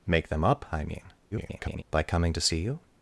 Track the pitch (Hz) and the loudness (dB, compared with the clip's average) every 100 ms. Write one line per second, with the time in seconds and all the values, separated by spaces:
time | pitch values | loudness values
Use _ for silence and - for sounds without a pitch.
0 | - 85 - 78 95 143 - 80 78 78 | 2 0 2 2 2 2 -2 -6 -6 -10
1 | - - _ 104 - - - - - 78 | -12 -20 _ -8 -8 -8 -8 -8 0 0
2 | - 85 85 82 - 80 98 147 _ _ | 2 2 2 2 0 0 -2 -4 _ _